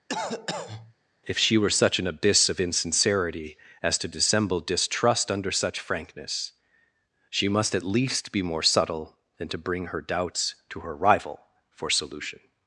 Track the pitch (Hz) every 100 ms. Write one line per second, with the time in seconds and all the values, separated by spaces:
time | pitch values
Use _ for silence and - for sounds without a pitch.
0 | _ - 208 220 - - - 110 - _
1 | _ _ - 92 - 110 101 - 110 -
2 | 92 78 104 95 - 90 87 - 85 -
3 | 107 101 85 80 78 - - - 82 -
4 | 87 80 - 107 101 90 82 90 - -
5 | 120 120 - 101 95 - 95 - - 87
6 | 78 - 69 - - _ _ _ _ _
7 | _ _ _ - 98 104 107 95 98 110
8 | 131 - - 104 90 80 - - 82 82
9 | 78 _ _ _ 85 85 80 90 87 82
10 | 76 87 90 - - - _ - 82 73
11 | 95 92 - - _ _ _ - - -
12 | 73 76 - - _ _